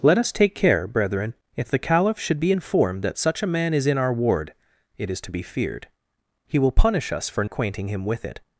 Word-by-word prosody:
Let 150 +5 +7
us 240 +1 +2
take 205 -2 +3
care, 180 - +4
brethren; 105 0 -1 0.2
if 120 -1 -5
the 135 - +1
caliph 180 - +2
should 160 -3 -1
be 170 +5 +2
informed 95 - +1
that 100 - -3
such 160 +6 0
a - - +1
man 165 -2 0
is 145 -2 +1
in 145 -1 +3
our 130 -1 +1
ward, 115 -11 0 0.4
it - - -5
is 95 - -4
to - - -11
be 90 0 -5
feared - - -5 0.6
he 150 - +2
will 135 -1 +4
punish 195 - +1
us - - -2
for 105 - -2
acquainting 105 -2 -4
him 100 -2 -5
with 115 +3 -3
it. - - -9
130 Hz, 230 wpm, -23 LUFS, 105-165 Hz, 0.6 s, Let